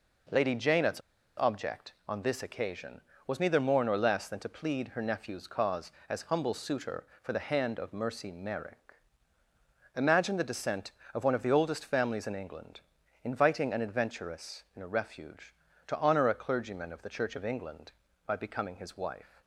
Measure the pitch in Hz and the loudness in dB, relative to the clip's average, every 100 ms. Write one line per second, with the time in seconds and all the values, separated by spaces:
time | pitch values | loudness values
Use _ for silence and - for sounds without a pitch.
0 | _ _ - 123 131 117 127 165 131 - | _ _ 0 2 4 2 4 4 4 0
1 | _ _ _ - 127 104 76 - - _ | _ _ _ 0 0 2 -6 -6 -14 _
2 | - 104 120 123 95 - 104 90 67 62 | -6 -2 0 -2 -8 -4 -4 -4 -12 -16
3 | _ - - 131 180 156 131 139 117 101 | _ -14 -6 0 4 4 6 4 4 4
4 | 113 98 - 101 120 - 156 135 117 123 | 4 4 -2 -8 -8 -6 -4 -2 -4 -4
5 | 110 107 - 92 - - 107 90 - - | -2 -2 -4 -10 -6 0 0 0 -6 -20
6 | - 107 - 165 131 - - 135 - - | -6 -6 -2 0 0 -2 -4 -4 -4 -8
7 | - - - 107 - 147 123 113 92 101 | -10 -12 -6 -6 0 0 0 -4 -6 -4
8 | 113 - 101 85 98 95 - - - - | -4 -4 -12 -8 -6 -6 -8 -16 -20 -20
9 | _ _ _ _ _ _ _ _ _ - | _ _ _ _ _ _ _ _ _ 0
10 | 139 170 180 190 131 120 - 101 - _ | 4 4 4 -2 -2 -2 -2 -2 -6 _
11 | - 117 135 123 123 143 156 151 - 135 | -8 0 2 2 4 4 4 -2 0 2
12 | 120 110 104 101 92 80 82 - _ _ | 2 0 -4 -6 -6 -12 -14 -20 _ _
13 | _ _ 120 127 147 160 135 107 110 110 | _ _ -6 6 6 6 0 0 0 0
14 | 113 - 87 82 - - _ - 92 107 | 0 -2 -8 -10 -12 -14 _ -14 -2 -2
15 | 104 - 76 - - _ _ _ - - | -2 -12 -14 -16 -20 _ _ _ -6 2
16 | 151 156 127 107 - 127 107 92 85 82 | 4 6 4 2 0 -2 -2 -8 -8 -10
17 | 101 - 110 - 101 123 82 78 76 _ | -10 -4 -4 -2 -4 -4 -6 -12 -18 _
18 | _ _ - 104 104 - 101 90 92 - | _ _ -4 -4 -2 -4 -6 -8 -12 -6
19 | 90 55 - - | -6 -6 -16 -20